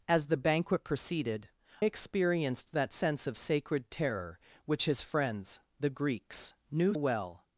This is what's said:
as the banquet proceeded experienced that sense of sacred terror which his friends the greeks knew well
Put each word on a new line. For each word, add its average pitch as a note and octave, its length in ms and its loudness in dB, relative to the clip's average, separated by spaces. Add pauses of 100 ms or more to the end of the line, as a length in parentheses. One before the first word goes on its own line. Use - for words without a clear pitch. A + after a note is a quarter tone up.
as D#3+ 200 2
the D3+ 100 2
banquet D#3+ 460 0
proceeded B2+ 640 -4 (320)
experienced F3 920 0
that C#3 220 -2
sense D#3 340 -2
of B2 100 -4
sacred D3 540 -2
terror F#2+ 480 -4 (260)
which D3+ 200 -2
his D3 180 0
friends A2+ 560 -4 (220)
the C#3+ 100 0
greeks - 640 -6 (160)
knew F3 240 2
well A2+ 540 4 (120)